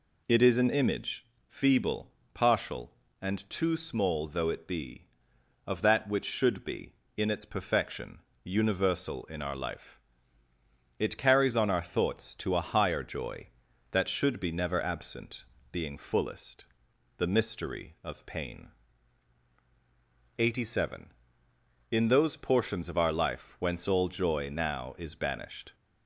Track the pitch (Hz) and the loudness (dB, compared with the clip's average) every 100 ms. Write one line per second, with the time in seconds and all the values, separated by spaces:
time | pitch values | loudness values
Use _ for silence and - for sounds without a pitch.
0 | _ _ - 117 123 120 123 143 123 64 | _ _ 2 6 8 6 2 2 2 0
1 | - - _ _ _ - 139 127 87 57 | -6 -12 _ _ _ 0 4 4 2 -4
2 | - _ _ - 120 110 - 64 60 _ | -8 _ _ 2 4 4 0 -8 -10 _
3 | _ _ 98 98 - - 165 160 - 113 | _ _ -4 -4 -6 -2 -2 -2 -4 0
4 | 95 78 78 80 82 78 - 87 65 - | 0 0 -2 0 0 -2 -4 -4 -4 -12
5 | _ _ _ _ _ _ - 90 107 110 | _ _ _ _ _ _ -6 2 4 4
6 | 101 101 - - 127 98 78 57 50 _ | 2 -2 -2 0 0 0 -6 -8 -10 _
7 | _ - 107 107 - 98 - 104 90 - | _ -4 -2 -2 -4 -8 0 0 0 -8
8 | 50 50 _ _ 92 98 110 92 95 87 | -12 -14 _ _ -2 2 2 2 2 2
9 | - 67 - 78 71 67 64 50 - - | -4 -6 -8 -6 -6 -4 -6 -8 -16 -20
10 | _ _ _ _ _ _ _ _ _ _ | _ _ _ _ _ _ _ _ _ _
11 | 104 - 131 135 135 117 107 90 85 117 | -2 2 4 4 4 2 2 0 0 0
12 | 85 - - - 98 87 80 110 98 78 | 0 -2 -12 -6 -2 -2 2 2 2 0
13 | 64 69 60 50 50 _ _ _ _ 95 | -4 -6 -6 -10 -16 _ _ _ _ 0
14 | 90 - 139 113 90 85 87 87 85 85 | 0 0 0 0 -4 -2 0 0 -2 -4
15 | - - - - - - - 87 78 71 | -8 -10 -12 -16 -20 -20 -8 -4 -4 -8
16 | - 107 65 - - - - _ _ _ | 0 0 0 -6 -12 -14 -20 _ _ _
17 | _ _ 87 107 110 - 78 57 - - | _ _ 2 2 0 -4 -6 -8 -12 -12
18 | 82 73 - 85 65 50 50 _ _ _ | -10 -10 -8 -8 -8 -12 -18 _ _ _
19 | _ _ _ _ _ _ _ _ _ _ | _ _ _ _ _ _ _ _ _ _
20 | _ _ _ - 117 113 113 104 80 50 | _ _ _ 0 0 0 -2 0 -2 -4
21 | - _ _ _ _ _ _ _ _ 113 | -16 _ _ _ _ _ _ _ _ 2
22 | 113 131 156 - - 127 110 92 85 82 | 6 6 4 -2 2 2 2 -4 -2 2
23 | 82 80 76 62 - - 90 87 - 92 | 2 4 0 -2 -12 -4 -2 -2 2 2
24 | 90 - 90 76 71 76 78 69 64 - | 2 0 0 0 -2 -2 -2 -4 -8 -8
25 | 80 - 71 62 - - - _ _ _ | -10 -4 -4 -4 -10 -14 -18 _ _ _